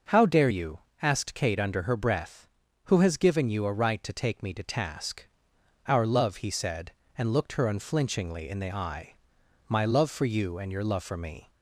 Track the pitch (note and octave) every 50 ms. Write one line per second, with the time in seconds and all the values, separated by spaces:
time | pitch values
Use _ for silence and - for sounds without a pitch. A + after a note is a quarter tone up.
0 | _ - - A3 A#3 F3+ E3 D#3+ C#3+ B2+ G#2 F2+ E2+ D#2 D#2+ - _ _ _ _
1 | - D3+ C#3+ - - - - - D3+ A#2+ G2+ F#2+ G2+ G2 F#2 G2 F2 A#2 B2 G#2+
2 | A2 A#2 G#2 E2 D#2 - - - - _ _ _ _ _ _ _ _ - G3 F3
3 | F#3 F#3+ D3+ - - F3+ D#3 D#3+ C3+ A2+ G#2+ G#2+ G#2 G2+ G2+ G#2 A#2 A2+ A2 G#2
4 | - - - - - A#2 G#2 - - G2 E2+ - G2 - - B2+ G2+ D#2+ D2+ D#2+
5 | - - - - - _ _ _ _ _ _ _ _ _ _ _ _ - C#3 B2
6 | A2+ A2+ A#2+ B2 A#2+ G#2+ - - - G2+ - - - F#2 E2 E2 E2+ - _ _
7 | _ _ _ - A#2+ A2+ A2+ D3 - - - - C3 G#2+ G#2 G2+ - - D#3+ D#3
8 | C#3 A#2+ - A2+ F#2+ E2+ E2 E2 D#2+ C#2+ F#2 G2 G2 F#2 F#2+ G2+ F#2 E2+ D2 -
9 | C#2 - - _ _ _ _ _ _ _ _ _ _ _ A2 G#2+ G#2+ A2 A2+ C#3
10 | D#3 D3 - - C#3 B2 G#2+ G#2+ G2+ F2+ E2+ F2+ G2 F#2+ F#2+ G2 G#2 G#2+ G2+ F#2
11 | - - G2 E2+ E2+ D#2 D#2 - - _ _ _